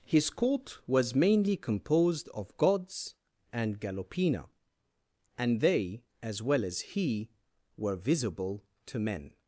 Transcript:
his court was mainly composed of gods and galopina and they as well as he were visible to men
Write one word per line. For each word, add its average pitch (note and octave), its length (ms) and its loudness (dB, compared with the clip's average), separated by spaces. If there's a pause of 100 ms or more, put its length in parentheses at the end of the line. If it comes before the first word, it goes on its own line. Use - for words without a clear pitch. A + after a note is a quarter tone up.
his D3+ 240 2
court - 580 -2
was B2 280 2
mainly G3 420 4
composed D#3 720 0
of - 280 -10
gods F#3 580 0 (380)
and A2 260 -2
galopina G2 720 -2 (880)
and A#2+ 240 0
they A#2 420 2 (180)
as A2 220 -8
well B2 220 2
as F2+ 160 -6
he A#2 500 -2 (460)
were G#2 180 -2
visible G2+ 680 -2 (260)
to B2+ 120 -6
men G2 340 -4 (140)